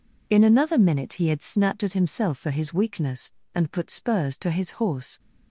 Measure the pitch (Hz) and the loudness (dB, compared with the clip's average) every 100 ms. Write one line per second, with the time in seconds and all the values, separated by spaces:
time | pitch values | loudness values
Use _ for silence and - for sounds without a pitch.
0 | _ _ _ 214 220 233 311 302 185 143 | _ _ _ 4 6 6 4 4 4 2
1 | - - 165 156 - 208 196 196 202 190 | -4 -2 0 0 -2 0 0 0 -4 0
2 | 175 - 202 139 151 143 156 170 220 - | 0 0 -2 -2 -4 -4 -2 -2 -2 -2
3 | 143 127 - - - 175 165 - - - | -6 -6 -12 -16 -10 -4 -4 -4 -6 -6
4 | - 208 139 - 180 165 185 - 214 131 | -2 -2 -2 -4 -4 -2 -4 -4 -2 -2
5 | - - _ _ _ | -6 -10 _ _ _